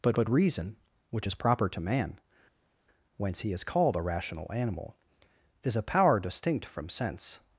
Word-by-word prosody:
But 120 Hz, -1 st, +2 dB
but 115 Hz, -1 st, +2 dB
reason, 120 Hz, -, +3 dB, 0.3 s
which 110 Hz, -3 st, -3 dB
is 100 Hz, -, -1 dB
proper 120 Hz, 0 st, +2 dB
to 95 Hz, -, -7 dB
man, 115 Hz, +9 st, -2 dB, 1.0 s
whence 95 Hz, -3 st, -2 dB
he 105 Hz, -, -3 dB
is 90 Hz, +1 st, 0 dB
called 175 Hz, -, +2 dB
a 85 Hz, -, -1 dB
rational 85 Hz, -1 st, -5 dB
animal, 115 Hz, -8 st, -4 dB, 0.7 s
is 130 Hz, -4 st, 0 dB
a 110 Hz, -, 0 dB
power 180 Hz, -, +5 dB
distinct 90 Hz, -1 st, -1 dB
from -, -, -10 dB
sense. -, -, 0 dB
110 Hz, 165 wpm, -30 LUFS, 90-120 Hz, 1.0 s, power